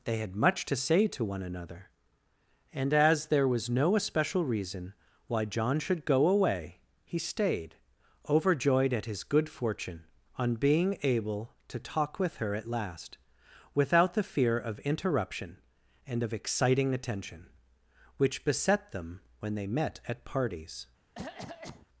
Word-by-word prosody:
They 115 -2 -2
had 110 -4 -6
much 175 - +3
to 140 - -1
say 160 - +4
to 125 - -4
one 100 -2 -5
another, 90 0 -10 0.8
and 135 +2 -1
as 155 0 +5
there 145 -3 +4
was 120 -2 0
no 140 - +3
especial 175 -3 +1
reason 95 -6 -4 0.3
why 110 -3 0
John 115 +7 0
should 165 0 -2
go 140 +1 +5
away, 180 - +1 0.2
he 170 - -5
stayed, 170 - -2 0.5
overjoyed 140 -5 +3
at 110 -3 -1
his 105 -4 -5
good 155 +2 +2
fortune 105 - -5 0.3
on 120 -2 0
being 155 - +3
able 110 -4 -1
to 120 - -7
talk 150 +5 -3
with 180 -3 -1
her 105 -2 -2
at 110 +2 -7
last 105 -8 -6 0.6
without 170 +6 +5
the 210 - +2
fear 125 - +1
of 110 -2 -6
interruption 150 +1 -2 0.5
and 120 -2 -2
of 115 0 -4
exciting 130 +5 +2
attention, 100 -9 -6 0.7
which 135 -1 +1
beset 200 - +2
them 85 +1 -10 0.2
when 105 +7 -4
they 100 -2 -5
met 150 +10 -2
at 120 - -7
parties. 90 - -5
125 Hz, 145 wpm, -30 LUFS, 105-155 Hz, 0.8 s, as